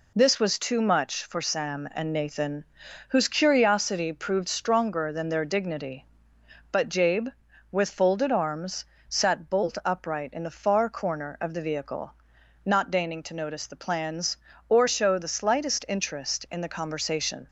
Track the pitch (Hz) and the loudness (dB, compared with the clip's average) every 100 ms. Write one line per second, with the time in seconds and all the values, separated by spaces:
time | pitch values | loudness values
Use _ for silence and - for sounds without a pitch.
0 | _ 202 262 - 208 - - 240 220 170 | _ 4 4 6 2 0 0 2 4 4
1 | 135 - - 170 160 160 151 143 143 - | 2 -6 -6 -6 -4 -2 -4 -4 -6 -4
2 | 160 156 147 - 147 147 - - - - | -2 -2 -2 -2 -2 -4 -10 -20 -20 -20
3 | - 262 - - 302 277 220 208 - 185 | 0 2 2 4 4 6 6 4 0 -2
4 | 165 156 - 190 180 - - 226 226 170 | -4 -4 -2 -2 -2 -4 2 2 2 -2
5 | 156 156 160 160 151 196 185 151 139 131 | -2 -2 0 0 0 -2 -2 -6 -8 -12
6 | - _ _ _ _ - _ 196 165 185 | -18 _ _ _ _ -20 _ -2 0 2
7 | 175 185 240 - _ - _ 185 202 - | 2 2 -4 -10 _ -20 _ 0 0 4
8 | 185 196 277 226 156 151 185 - - _ | 4 4 2 2 0 -4 -6 -8 -12 _
9 | - - 196 175 160 190 233 - 185 185 | -8 0 2 2 0 0 0 -2 -4 -4
10 | - 151 143 170 165 - 202 208 233 - | -4 -6 -6 -8 -8 -2 2 4 2 -2
11 | 190 156 147 - 165 165 156 147 139 135 | -4 -4 -6 -6 -6 -4 -2 -4 -4 -8
12 | 143 _ _ _ _ _ 196 196 185 180 | -10 _ _ _ _ _ 0 2 2 -2
13 | 170 160 - 165 151 151 - - - 165 | -2 -8 -10 -8 -6 -8 -12 -12 -4 -2
14 | 160 160 175 - - - _ 226 247 - | -2 -4 -6 -6 -14 -20 _ 4 4 4
15 | 208 185 170 - 208 262 294 - - 196 | 2 2 -2 -2 0 0 0 -4 -2 -4
16 | - 147 135 - - 175 170 - 160 208 | -4 -6 -6 -6 -6 -8 -6 -6 -6 -4
17 | - 156 - 131 - | -2 -2 -2 -6 -14